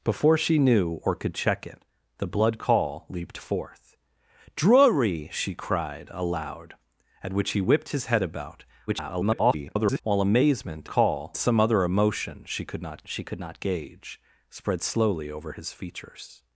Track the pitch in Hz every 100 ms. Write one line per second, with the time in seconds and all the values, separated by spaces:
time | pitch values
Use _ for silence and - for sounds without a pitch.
0 | - - 151 160 - 156 135 113 87 82
1 | - 90 101 - 110 98 - - _ _
2 | _ _ 92 104 110 110 - 113 76 73
3 | - 90 87 - - 95 78 - _ _
4 | _ _ _ _ - - 170 254 277 151
5 | 113 82 73 - - 90 - 87 78 73
6 | - 87 90 85 78 82 82 - _ _
7 | _ _ 95 95 101 104 95 113 - 139
8 | - 113 90 85 71 - - _ - -
9 | - 90 101 113 113 76 71 107 107 127
10 | 113 101 98 113 147 135 90 78 76 -
11 | 107 73 73 - - 113 113 107 87 98
12 | 107 - - 80 - - 110 82 82 76
13 | - - 95 90 85 82 98 87 71 -
14 | - - _ _ _ - - 90 - 117
15 | 110 85 76 76 80 76 82 - 90 -
16 | - - - - _